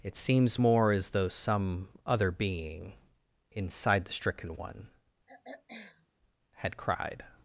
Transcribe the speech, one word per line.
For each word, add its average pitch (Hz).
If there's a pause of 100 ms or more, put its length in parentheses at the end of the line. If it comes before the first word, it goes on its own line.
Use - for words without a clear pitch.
It 98
seems 131
more 117
as 95
though 95
some 95 (160)
other 104
being, 87 (580)
inside 98
the -
stricken -
one, 92 (1700)
had -
cried. - (180)